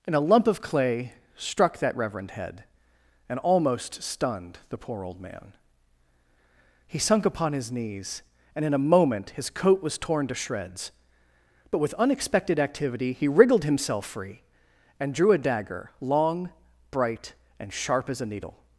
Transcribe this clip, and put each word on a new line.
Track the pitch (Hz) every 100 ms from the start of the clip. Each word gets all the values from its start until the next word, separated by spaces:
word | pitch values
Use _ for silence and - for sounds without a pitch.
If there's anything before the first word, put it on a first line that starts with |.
| -
And |
a | 156
lump | 151 233 220
of | 185
clay | - 151 127 117 123 - _
struck | - - - 175 -
that | 135
reverend | - 110 101 98
head | - 90 90 - _ _ _ _ _ -
and | 123
almost | 170 185 147 120 - -
stunned | - - 135 101 90 - _
the | 117
poor | - 110
old | 92 90
man. | 92 - - _ _ _ _ _ _ _ _ _ _ _ _ _ _
He | 151
sunk | - 214
upon | 185 - 160
his | 143 117
knees, | 123 113 98 95 - _ _ _
and | 151
in | 156
a | 143 143
moment | 180 156 104 101
his | - -
coat | - 185 190
was | 156 -
torn | - 156 135
to |
shreds, | 123 - 110 90 92 - _ _ _ _ _ _ _ _
but | 180
with | 147
unexpected | - 247 269 - 190 - 156
activity | 139 - 143 120 131
he | 127 143
wriggled | 147 131 202
himself | 147 139 - 107
free | - - 98 104 _ _ _ _ _ _
and | 139
drew | 139 196
a | 180
dagger | 135 113 95 90 - _
long, | 127 147 160 170 180 - _ _ _
bright, | 135 120 113 - - _ _
and | 101
sharp | - - 131 131
as | 127
a | 113
needle. | 101 87 - _